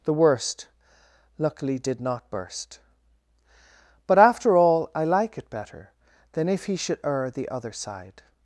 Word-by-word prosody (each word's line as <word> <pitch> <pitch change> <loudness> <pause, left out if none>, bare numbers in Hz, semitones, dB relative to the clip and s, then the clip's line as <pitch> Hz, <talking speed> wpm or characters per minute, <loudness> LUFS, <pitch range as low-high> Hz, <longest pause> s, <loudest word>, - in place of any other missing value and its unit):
The 155 - 0
worst 150 -5 +2 0.7
luckily 145 -3 -3
did 130 -2 -5
not 125 -2 -6
burst. 90 -1 -10 1.3
But 190 - +4
after 225 -1 +7
all 165 -2 +4
I 155 - -1
like 190 +7 0
it - - -13
better 105 -2 -13 0.4
than 160 +2 -2
if 195 -2 -2
he 195 - -3
should 175 - -4
err 135 -3 -2
the 130 +1 -8
other 120 -3 -8
side. 95 -3 -12
145 Hz, 150 wpm, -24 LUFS, 125-175 Hz, 1.3 s, after